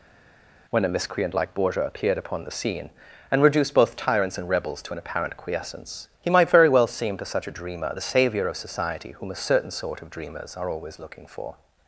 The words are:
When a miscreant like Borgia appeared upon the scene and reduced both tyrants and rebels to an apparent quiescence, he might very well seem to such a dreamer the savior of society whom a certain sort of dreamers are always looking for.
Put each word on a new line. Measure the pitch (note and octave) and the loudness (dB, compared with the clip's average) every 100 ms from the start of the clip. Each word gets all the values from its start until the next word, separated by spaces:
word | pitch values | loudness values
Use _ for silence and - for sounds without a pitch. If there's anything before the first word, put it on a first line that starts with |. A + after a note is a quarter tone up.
| _ _ _ _ _ _ _ | _ _ _ _ _ _ _
When | A#2 | 2
a | F#2+ | 2
miscreant | F#2 - - F#2 | 0 -4 -4 -2
like | F#2+ F2 | -2 -2
Borgia | G2 F#2+ G2 C#2+ | 0 0 0 -4
appeared | - G#2 - | -2 -2 -2
upon | - F2 | -4 -8
the | D2+ | -8
scene | - A#2 E2+ D2+ _ - - - | -4 -4 -4 -10 _ -20 -20 -2
and | C3+ | 4
reduced | D3 D3 C#3+ | 6 6 4
both | C#3 A#2 - | 6 4 2
tyrants | - A2 F#2+ F#2 | 0 2 0 -4
and | F2+ | 0
rebels | F2+ E2 - | 0 0 -10
to | - | -10
an | E2+ | -10
apparent | - F2 E2 - | -6 -4 -4 -6
quiescence, | - E2+ - - - - - _ | -6 -6 -6 -14 -14 -14 -16 _
he | E3+ | 2
might | F3+ E3+ | 4 8
very | E3+ D#3+ | 8 8
well | C3 A#2 | 6 4
seem | - A2+ G2 | 0 -4 -4
to | G2 | -4
such | F#2+ - | -4 -4
a | - | -10
dreamer | F2 F2 D#2 | -8 -6 -6
the | E2 | -6
savior | - C3 B2+ G#2 F2+ | 0 2 2 0 -2
of | D#2+ | -4
society | - - G2 D#2+ - | -10 -6 -4 -6 -10
whom | - F#2+ | -12 -10
a | F#2 | -8
certain | - C3+ F#2+ | 2 2 2
sort | - E2 - | -8 -8 -8
of | D#2+ | -10
dreamers | - D2 D#2 - F2+ | -12 -10 -10 -12 -6
are | F2+ | -6
always | D#2+ D#2 - | -6 -8 -12
looking | D#2+ - - | -16 -16 -16
for. | - G#1+ - _ _ | -12 -12 -12 _ _